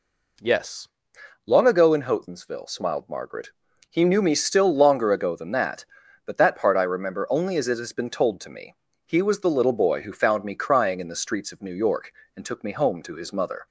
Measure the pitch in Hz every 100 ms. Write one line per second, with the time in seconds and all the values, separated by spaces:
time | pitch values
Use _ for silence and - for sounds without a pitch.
0 | _ _ _ _ 107 113 - - - _
1 | _ - - _ - 131 247 175 165 151
2 | 127 110 - 87 - 65 - - 92 73
3 | - 69 65 53 - _ _ _ _ -
4 | 175 196 185 143 - 196 185 139 143 135
5 | 110 98 92 82 82 127 76 - - -
6 | _ _ - - 170 - 107 95 92 92
7 | 95 92 95 143 185 175 120 117 120 -
8 | 120 - 127 92 87 58 50 _ _ _
9 | _ 165 202 202 180 139 120 110 92 73
10 | 87 - 117 107 101 101 - 135 104 92
11 | 82 85 - 104 - 87 98 90 107 82
12 | - _ _ - 101 120 87 135 139 87
13 | - 80 85 98 90 - -